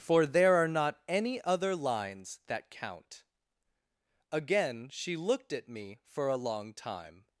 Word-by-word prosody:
For 165 -1 +6
there 180 +5 +7
are 165 -1 +6
not 150 -2 0
any 225 +8 0
other 185 +1 +2
lines 105 - -4
that - - -6
count." - - -11 1.1
Again 150 - 0
she 170 +4 -4
looked 245 +11 -1
at - - -6
me 105 -2 -12
for 145 -2 -4
a 135 -1 +2
long 110 -3 -5
time. 90 -1 -11
150 Hz, 145 wpm, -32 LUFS, 115-180 Hz, 1.1 s, there